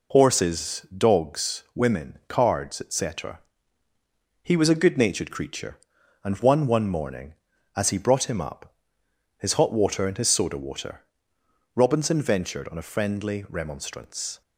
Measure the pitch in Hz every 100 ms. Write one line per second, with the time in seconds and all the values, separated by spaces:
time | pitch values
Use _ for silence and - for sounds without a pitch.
0 | _ 139 131 - 87 82 - - - 95
1 | 117 95 76 - - - _ - 120 95
2 | 67 - _ - 120 76 71 - - -
3 | 80 - - - _ _ _ _ _ _
4 | _ _ _ _ - 175 156 160 175 143
5 | 110 85 - - 73 - 55 - _ _
6 | _ _ 101 98 120 147 139 113 104 85
7 | 71 64 71 - _ _ _ - 104 98
8 | 117 135 - 110 73 - - _ _ _
9 | _ _ _ _ 98 - 160 110 95 -
10 | 95 98 120 - 85 71 67 67 - -
11 | _ _ _ _ _ _ _ - 123 151
12 | 147 160 135 98 87 71 69 82 - -
13 | 104 101 104 104 101 87 76 69 - -
14 | - - - - _